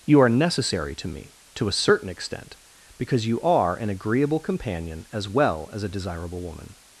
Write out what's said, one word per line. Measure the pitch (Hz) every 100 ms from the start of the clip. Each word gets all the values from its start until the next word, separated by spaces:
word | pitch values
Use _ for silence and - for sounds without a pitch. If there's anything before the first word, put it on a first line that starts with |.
You | - 147
are | 123
necessary | 120 170 156 117 92 73
to | 76 92
me, | 69 - - -
to | - 107
a | -
certain | - - 92
extent, | 90 - - - - - - - -
because | 123 127 113
you | 117
are | 165 165 87
an | - 110
agreeable | 95 107 120 143 156
companion | - 190 123 85 82 80 -
as | 113 101
well | 113 135 80 -
as | 104
a | 101
desirable | 98 92 82 85 90
woman. | 87 78 78 - - -